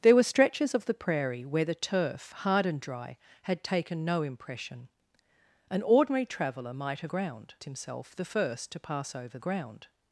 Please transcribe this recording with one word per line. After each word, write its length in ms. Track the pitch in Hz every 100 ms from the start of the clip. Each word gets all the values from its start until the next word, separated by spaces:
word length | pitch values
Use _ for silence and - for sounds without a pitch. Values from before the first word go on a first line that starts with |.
There 140 | 233
were 80 | 240
stretches 500 | 240 - 262 - 294
of 120 | 240
the 80 | -
prairie 520 | 220 - 156 135 123
where 200 | 127 156
the 100 | 160
turf, 560 | 160 - 190 151 143 -
hard 340 | - 196 190
and 160 | 190 147
dry, 360 | 147 123 120 123 _ -
had 200 | - 175
taken 400 | - 180 165 165
no 200 | 165 175
impression. 640 | 147 127 - 123 - 123 123 _ _ _ _ _ _ _ _
An 140 | 190
ordinary 420 | 208 240 302 262
traveller 480 | 254 - 143 127 123
might 280 | 131 139 139
have 100 | 160
ground 500 | 180 190 113 107 -
himself 520 | - 131 - 123 -
the 100 | -
first 460 | 180 220 156 117 -
to 60 | 165
pass 360 | - 147 143
over 240 | 127 123 127
ground. 500 | 175 190 123 107 - _ _